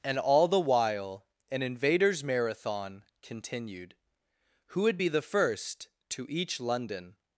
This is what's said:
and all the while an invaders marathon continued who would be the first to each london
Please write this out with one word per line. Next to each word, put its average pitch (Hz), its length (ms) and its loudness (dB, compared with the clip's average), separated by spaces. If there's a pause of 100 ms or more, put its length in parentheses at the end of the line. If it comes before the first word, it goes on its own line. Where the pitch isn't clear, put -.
and 135 140 -2
all 143 300 6
the 190 120 4
while 107 680 2 (220)
an 131 120 -2
invaders 143 600 2
marathon 107 800 -4 (180)
continued 110 760 -10 (720)
who - 160 -4
would 214 160 2
be 180 120 0
the 151 140 0
first - 680 -2 (220)
to 127 180 -8
each 170 320 -4
london 107 560 -6 (200)